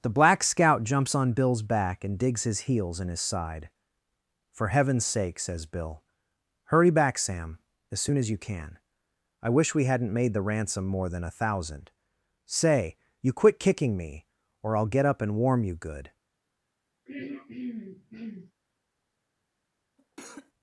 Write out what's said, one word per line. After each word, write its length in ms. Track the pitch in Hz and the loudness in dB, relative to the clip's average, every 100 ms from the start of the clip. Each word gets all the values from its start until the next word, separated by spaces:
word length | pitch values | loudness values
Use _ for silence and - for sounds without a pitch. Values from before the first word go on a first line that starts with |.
The 60 | - | 0
Black 340 | 113 156 190 | 6 6 6
Scout 400 | - - 165 127 | 2 4 6 4
jumps 300 | 110 139 135 | 2 0 2
on 200 | 143 131 | 2 2
Bill's 280 | 117 131 120 | 2 2 2
back 420 | 104 110 92 92 | 0 0 0 -2
and 140 | 98 95 | -6 -2
digs 260 | 127 117 | 0 0
his 180 | 120 101 | -2 -2
heels 380 | - 120 90 85 | 0 0 0 -4
in 80 | 90 | -6
his 140 | 85 | -4
side. 480 | - 98 80 78 80 _ _ _ _ _ _ _ _ | -4 -4 -4 -8 -12 _ _ _ _ _ _ _ _
"For 180 | - 107 | -4 0
Heaven's 380 | 135 135 127 | 2 2 0
sake," 360 | - 113 92 - | 0 -2 -2 -4
says 240 | - 85 | -8 -8
Bill, 380 | 80 90 80 78 _ _ _ _ _ _ | -8 -8 -8 -10 _ _ _ _ _ _
"hurry 240 | - 156 175 | 0 4 6
back, 280 | 156 143 - | 4 2 0
Sam, 420 | - 90 82 82 _ _ _ | -6 -6 -8 -12 _ _ _
as 80 | 101 | -6
soon 160 | - | -2
as 140 | 143 110 | 0 0
you 80 | 107 | -4
can. 420 | - 92 76 85 _ _ _ _ _ _ | -6 -10 -10 -18 _ _ _ _ _ _
I 60 | 117 | 0
wish 260 | 127 160 | 2 2
we 100 | 156 | 0
hadn't 280 | 131 127 120 | 0 0 0
made 200 | 117 123 | 0 0
the 80 | 104 | 0
ransom 440 | 98 107 104 - 95 | -2 -2 -2 -4 -4
more 220 | 95 92 | -2 -4
than 160 | 87 | -4
a 120 | 82 - | -8 -4
thousand. 540 | 110 98 80 73 82 _ _ _ _ _ | -2 -2 -6 -12 -18 _ _ _ _ _
Say, 500 | - - 165 139 85 - _ _ | -8 0 2 2 0 -10 _ _
you 120 | 131 | -2
quit 260 | - 214 - | 6 4 6
kicking 380 | 190 185 135 95 | 0 2 0 -2
me 280 | 80 73 _ _ _ _ | -6 -12 _ _ _ _
or 140 | 110 107 | -2 0
I'll 100 | 110 | 2
get 180 | 131 | 2
up 160 | 143 139 | 2 2
and 140 | 107 | -2
warm 300 | 104 127 127 | 0 2 2
you 100 | 101 | 0
good." 360 | 85 82 73 65 _ _ _ _ _ _ _ _ _ - 277 269 277 - 240 247 226 190 190 _ 220 226 185 175 _ _ _ _ _ _ _ _ _ _ _ _ _ _ _ _ - - - _ _ | -4 -8 -10 -14 _ _ _ _ _ _ _ _ _ -16 -12 -10 -12 -14 -10 -10 -10 -12 -18 _ -14 -12 -14 -18 _ _ _ _ _ _ _ _ _ _ _ _ _ _ _ _ -20 -18 -20 _ _